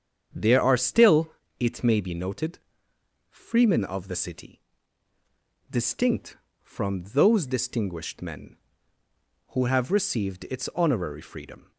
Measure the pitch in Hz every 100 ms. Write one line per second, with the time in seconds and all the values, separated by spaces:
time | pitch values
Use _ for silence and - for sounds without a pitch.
0 | _ _ _ 85 104 127 123 127 - -
1 | 226 156 160 _ _ _ 120 - 120 107
2 | 90 85 92 101 160 - _ _ _ _
3 | _ _ _ - - 233 240 151 95 95
4 | 95 90 - 82 - - _ _ _ _
5 | _ _ _ _ _ _ _ 123 - -
6 | 247 117 - - _ _ _ - 101 98
7 | 92 123 190 226 135 123 - 117 101 85
8 | - - 87 80 82 - _ _ _ _
9 | _ _ _ _ _ 131 123 131 127 196
10 | - 117 98 92 - - - - 165 110
11 | 80 76 - 80 73 65 -